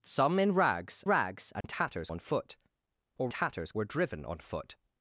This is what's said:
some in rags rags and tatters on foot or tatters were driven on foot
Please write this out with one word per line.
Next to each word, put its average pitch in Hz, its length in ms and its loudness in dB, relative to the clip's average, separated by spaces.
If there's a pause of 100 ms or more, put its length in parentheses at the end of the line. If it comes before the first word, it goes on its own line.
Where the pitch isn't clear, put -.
some 151 360 4
in 196 140 4
rags 120 520 2
rags 120 500 0
and - 140 -6
tatters 90 420 -4
on 82 80 -4
foot - 380 -4 (600)
or 131 140 0
tatters 95 420 -4
were 107 120 0
driven 104 400 -2
on 80 140 -6
foot - 360 -8 (260)